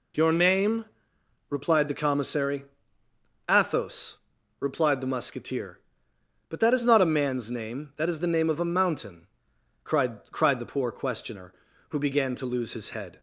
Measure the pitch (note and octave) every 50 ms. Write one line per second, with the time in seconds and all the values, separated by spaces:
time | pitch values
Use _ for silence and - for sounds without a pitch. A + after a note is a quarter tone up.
0 | _ _ _ D3+ D#3+ D#3+ D#3+ E3+ F3 F#3 F#3+ F#3+ G3 G#3 A3+ A3+ A3 - _ _
1 | _ _ _ _ _ _ _ _ _ _ C#3+ C#3 - - D#3+ D#3 D3 C#3 C3+ -
2 | D3+ D3 C#3+ C#3+ C3+ - - D3 C#3 C#3 C#3+ C#3 C3+ - _ _ _ _ _ _
3 | _ _ _ _ _ _ _ _ _ - F#3+ G#3 F#3+ - - C3+ G#2 F#2 - -
4 | - - - _ _ _ _ _ _ _ _ _ C#3 C#3 C3+ - D#3+ D3+ C#3+ C3
5 | C3 C3 C3 B2 - - - B2+ - - C3 A#2+ G2+ F#2 F2 _ _ _ _ _
6 | _ _ _ _ _ _ _ _ _ _ - D3 A3 A#3 B3+ A#3+ A3+ A#3+ A#3 G#3+
7 | F#3 E3 D#3 D3+ C#3+ C#3 C3 B2+ G#2+ A2 B2 A#2+ A2 A2 A#2+ C#3 D3+ C#3+ _ -
8 | D#3 F3 E3 D3 E3 F3 E3 D#3+ D#3+ D#3+ D#3 C#3+ F3 E3+ E3+ F3+ F#3+ F3+ D#3+ A#2+
9 | - G2+ F2 E2+ - _ _ _ _ _ _ _ _ _ _ _ _ - D#3 D3
10 | C3 B2 A2+ G2+ - _ - - D#3+ D3 C3+ A#2+ A#2+ - - C#3+ C3 A#2+ - -
11 | - C3 A#2 - - - A2 F#2+ F#2 F2+ _ _ _ _ _ _ _ _ - C#3+
12 | C#3+ C#3 C3 C#3+ C3+ C3 B2+ - C3 B2 B2 B2 A#2 A2 - A2+ A2 - - A2+
13 | G2+ F2+ - -